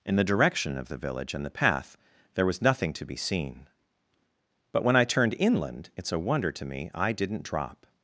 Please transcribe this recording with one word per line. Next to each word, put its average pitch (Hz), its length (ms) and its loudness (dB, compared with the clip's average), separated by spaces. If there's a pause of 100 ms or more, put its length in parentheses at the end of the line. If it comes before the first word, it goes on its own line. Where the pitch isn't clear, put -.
In 98 120 0
the 101 80 6
direction 101 540 2
of 64 120 -8
the 73 80 -6
village 67 360 -6
and 71 120 -4
the 71 60 -6
path 85 440 0 (380)
there 95 120 2
was 92 160 0
nothing 110 320 2
to - 120 -8
be 65 100 -10
seen; 69 520 -4 (1040)
but - 120 0
when 123 120 4
I 123 100 6
turned 120 320 2
inland 82 560 0
it's - 180 -6
a 85 60 0
wonder 95 340 0
to - 120 -10
me 69 300 -6
I 101 180 0
didn't 101 320 -4
drop. - 420 -6 (180)